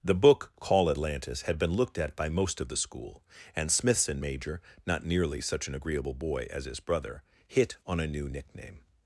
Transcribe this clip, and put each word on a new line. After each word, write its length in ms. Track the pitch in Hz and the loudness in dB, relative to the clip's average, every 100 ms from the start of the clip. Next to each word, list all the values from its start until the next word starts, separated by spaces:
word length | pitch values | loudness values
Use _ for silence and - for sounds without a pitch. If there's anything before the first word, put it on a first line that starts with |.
The 120 | - | 2
book 380 | 92 139 143 - _ | 8 8 8 2 _
call 300 | - 95 87 | 2 4 4
Atlantis 540 | 73 78 73 - 64 | 2 0 -2 -6 -6
had 160 | - 80 | -4 0
been 140 | 82 | 0
looked 260 | 95 123 - | 2 0 -2
at 160 | 76 | -6
by 120 | - 78 | -4 -2
most 320 | 85 95 - | 0 -2 -4
of 100 | 64 | -6
the 60 | |
school, 480 | - - 64 58 - _ - - | -4 -6 -8 -14 -16 _ -20 -10
and 160 | - 78 | -6 0
Smithson 480 | - 120 117 - 69 | 2 4 2 2 -2
major, 440 | 71 67 73 82 - - - | -4 -4 -6 -8 -12 -10 -4
not 200 | 80 80 | -2 0
nearly 360 | 87 80 71 | 0 0 -2
such 260 | - 78 - | -4 -4 -4
an 80 | |
agreeable 400 | - 78 73 69 | -6 -4 -4 -4
boy 320 | 65 80 67 60 | -6 -4 -4 -4
as 140 | 71 65 | -8 -8
his 140 | - | -10
brother, 440 | - 82 - - _ _ _ | -2 -2 -2 -14 _ _ _
hit 300 | - 120 - | 2 2 -2
on 160 | - 85 | -4 -2
a 60 | 78 | -2
new 240 | 73 71 | -4 -6
nickname. 540 | 69 - - 62 90 _ _ | -8 -12 -16 -16 -18 _ _